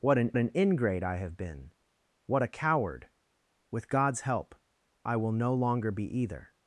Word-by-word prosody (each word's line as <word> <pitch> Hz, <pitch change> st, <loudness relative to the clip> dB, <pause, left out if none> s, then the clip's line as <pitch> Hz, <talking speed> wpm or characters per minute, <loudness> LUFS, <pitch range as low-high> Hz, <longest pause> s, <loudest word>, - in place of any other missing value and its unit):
What 140 Hz, +1 st, +5 dB
an 120 Hz, -1 st, +3 dB
an 120 Hz, -1 st, +2 dB
ingrate 140 Hz, -, +3 dB
I 90 Hz, -1 st, -2 dB
have 90 Hz, -2 st, -8 dB
been! 80 Hz, -8 st, -10 dB, 0.5 s
What 135 Hz, +1 st, +2 dB
a 120 Hz, -, +2 dB
coward! 155 Hz, -, 0 dB, 0.6 s
With 115 Hz, +1 st, -6 dB
God's 135 Hz, -2 st, +2 dB
help, 125 Hz, -6 st, -3 dB, 0.5 s
I 115 Hz, -, 0 dB
will 110 Hz, 0 st, 0 dB
no 120 Hz, +3 st, +1 dB
longer 120 Hz, -3 st, +1 dB
be 105 Hz, +1 st, -4 dB
either!" 120 Hz, +1 st, -5 dB
120 Hz, 170 wpm, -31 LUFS, 100-130 Hz, 0.6 s, What